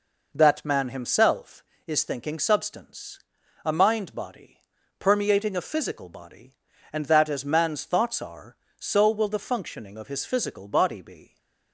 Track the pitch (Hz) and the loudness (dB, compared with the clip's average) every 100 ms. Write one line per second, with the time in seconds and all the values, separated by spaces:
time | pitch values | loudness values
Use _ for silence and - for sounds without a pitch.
0 | _ _ _ 139 156 - 151 139 131 127 | _ _ _ 4 4 6 0 0 0 -6
1 | 123 - 214 104 - - _ _ - 151 | -4 2 4 2 -8 -20 _ _ -6 -4
2 | - 127 156 151 - 208 - - 80 - | -4 -6 -6 -4 0 0 0 -14 -18 -16
3 | - - _ _ _ _ 160 156 202 226 | -16 -18 _ _ _ _ -4 2 2 2
4 | 170 117 95 - - _ _ _ _ _ | -6 -8 -10 -12 -20 _ _ _ _ _
5 | 190 208 202 202 208 185 - 311 214 - | 2 2 4 2 2 -4 -2 -4 -4 -8
6 | 90 92 85 - 123 _ _ _ - 156 | -12 -14 -16 -18 -20 _ _ _ -10 -8
7 | 147 156 156 139 139 160 165 147 - 180 | 4 4 4 -2 0 2 2 -4 0 0
8 | 233 - 85 82 104 _ _ _ - 202 | 0 -4 -10 -12 -18 _ _ _ 0 4
9 | 214 208 214 208 - 240 - 139 101 107 | 4 2 -2 -2 -4 -6 -4 -12 -12 -12
10 | 107 135 - 247 151 - 101 147 180 107 | -8 -8 -2 -4 -4 -8 -2 0 2 -2
11 | 87 85 - _ _ _ _ | -12 -20 -20 _ _ _ _